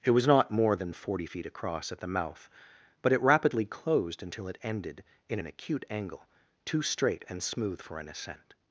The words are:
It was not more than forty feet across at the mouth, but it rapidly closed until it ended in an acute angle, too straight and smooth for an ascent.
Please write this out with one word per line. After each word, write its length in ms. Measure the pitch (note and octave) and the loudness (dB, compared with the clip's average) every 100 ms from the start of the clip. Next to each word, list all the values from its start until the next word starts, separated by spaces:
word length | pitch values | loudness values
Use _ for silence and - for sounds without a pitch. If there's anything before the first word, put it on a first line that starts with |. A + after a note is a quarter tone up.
It 80 | - | 6
was 140 | A#2+ | 4
not 240 | B2+ C#3 - | 8 6 6
more 260 | G#2+ A2 | 4 4
than 180 | G2 F2+ | 4 -2
forty 320 | E2+ - F#2+ | -6 -4 -4
feet 220 | E2 F2+ E2+ | -4 -8 -10
across 440 | - G2 D#2+ - | -6 -6 -6 -8
at 100 | - | -8
the 60 | F2+ | -2
mouth, 420 | F#2 D#2+ - - - - - _ _ | -2 -2 -8 -20 -20 -20 -20 _ _
but 80 | B2+ | 2
it 100 | C3 | 4
rapidly 440 | B2+ D#3 D3 A#2+ | 6 6 4 2
closed 580 | G#2 - - D3+ E2+ - | -2 -4 2 2 2 -6
until 240 | F2+ G2 F#2+ | -10 -8 -10
it 120 | F2+ | -8
ended 400 | A2 A2 E2+ C#2+ - _ _ | -6 -4 -6 -12 -20 _ _
in 100 | G#2+ | -6
an 100 | D#2+ | -6
acute 380 | - - D3 - | -12 -6 -6 -4
angle, 380 | G#2+ G2 C#2+ _ _ _ _ | -6 -6 -10 _ _ _ _
too 180 | - D#3 | -4 -2
straight 420 | C#3+ - B2+ F2 - | -2 0 0 0 -6
and 140 | F#2 | -8
smooth 380 | - - G#2 F2 | -6 -4 -4 -4
for 180 | - D#2+ | -10 -10
an 100 | D2+ | -10
ascent. 460 | D2 - D#2+ _ _ _ | -12 -12 -14 _ _ _